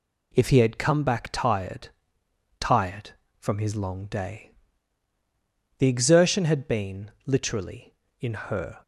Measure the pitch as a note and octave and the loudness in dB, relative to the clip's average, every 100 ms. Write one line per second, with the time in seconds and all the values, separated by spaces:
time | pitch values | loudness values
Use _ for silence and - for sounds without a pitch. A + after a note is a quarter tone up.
0 | _ _ _ - A#2+ C3+ A2+ - - D3 | _ _ _ 0 4 6 4 0 -2 0
1 | C#3+ A#2 - - B2+ G2+ F#2 - - _ | 0 -2 -4 -4 -2 -2 -4 -12 -16 _
2 | _ _ _ _ _ _ - A#2+ F#2 G2 | _ _ _ _ _ _ 2 2 2 -8
3 | - - _ _ - G2+ G#2+ G#2+ F#2+ F#2 | -18 -20 _ _ -6 -2 -2 -2 -6 -6
4 | G2+ G#2+ F#2+ G2+ - _ _ _ _ _ | -8 -8 -8 -10 -20 _ _ _ _ _
5 | _ _ _ _ _ _ _ _ C3 B2 | _ _ _ _ _ _ _ _ 0 2
6 | B2 E3+ F3 - D#3 D#3 B2+ A2+ G2 F#2+ | 6 6 6 2 0 0 -2 -4 -4 -10
7 | G#2+ _ - C3 - A2+ F2 A#2 - _ | -14 _ -2 0 0 -6 -6 -12 -20 _
8 | _ _ B2 G#2 - G#2 D#2+ - | _ _ -8 -6 -6 -6 -6 -12